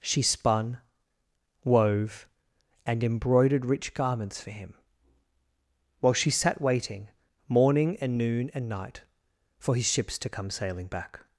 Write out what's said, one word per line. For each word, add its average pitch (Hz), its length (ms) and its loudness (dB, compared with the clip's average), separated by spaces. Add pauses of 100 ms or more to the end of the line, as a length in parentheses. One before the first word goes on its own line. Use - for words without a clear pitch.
She - 200 -2
spun, 113 580 0 (840)
wove, 107 640 2 (580)
and 117 180 0
embroidered 127 640 4
rich - 280 -2
garments 120 480 -4
for - 100 -14
him, 101 220 -14 (1300)
while 127 140 4
she - 180 0
sat - 280 0
waiting 123 500 -2 (380)
morning 143 540 4
and 123 180 -2
noon 117 360 -2
and 123 160 -6
night 101 320 -10 (560)
for 127 180 0
his 123 100 -2
ships - 340 -2
to 123 100 -8
come 98 200 -8
sailing 92 380 -8
back. - 320 -10 (180)